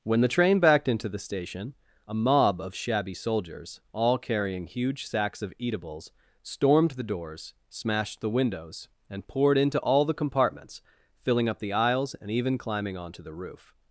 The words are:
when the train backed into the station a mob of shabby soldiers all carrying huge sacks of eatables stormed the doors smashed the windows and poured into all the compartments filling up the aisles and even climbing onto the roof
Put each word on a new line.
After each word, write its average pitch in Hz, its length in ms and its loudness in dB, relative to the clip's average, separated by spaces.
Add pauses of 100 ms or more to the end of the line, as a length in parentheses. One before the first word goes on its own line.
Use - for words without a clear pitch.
when 113 180 4
the 123 60 6
train 185 320 4
backed 156 280 6
into 113 220 0
the 101 100 -8
station 95 560 -8 (320)
a 107 80 -8
mob 113 460 4
of 92 140 -8
shabby 101 380 -4
soldiers 87 680 -6 (100)
all 117 260 2
carrying 98 480 -2
huge 127 400 -4
sacks 104 380 -4
of 92 160 -8
eatables 87 540 -6 (280)
stormed 151 500 2
the 127 120 -10
doors 85 500 -8 (160)
smashed 107 520 -4
the 113 80 -2
windows 104 580 -4 (220)
and 98 180 -10
poured 139 300 2
into 139 220 2
all 139 280 2
the 156 80 -2
compartments - 680 -2 (400)
filling 120 260 2
up 107 100 -4
the 98 140 -4
aisles 123 400 0
and - 180 -10
even 123 280 0
climbing 104 380 -4
onto 87 260 -12
the 78 100 -12
roof 85 400 -12 (180)